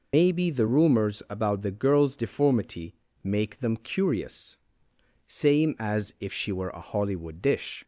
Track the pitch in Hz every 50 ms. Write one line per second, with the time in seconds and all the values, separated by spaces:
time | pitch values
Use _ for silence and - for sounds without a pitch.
0 | _ _ - 151 175 185 175 175 180 175 147 123 110 110 123 147 165 160 131 110
1 | 107 104 104 - - - 104 107 110 104 104 101 101 101 95 107 - 135 143 143
2 | 147 135 - - 117 - - - 143 143 131 113 - - - 90 85 85 _ _
3 | _ _ _ _ - 98 101 104 107 107 - _ 123 113 113 110 _ - - 190
4 | 196 180 123 92 71 - - - - - - _ _ _ _ _ _ _ _ _
5 | _ _ _ _ _ _ - - - 147 147 147 160 160 - - 113 104 107 107
6 | 101 - - _ 101 95 - - - 107 98 92 92 92 - 85 87 - - 104
7 | 104 101 98 87 82 80 80 85 98 139 127 - - - - - -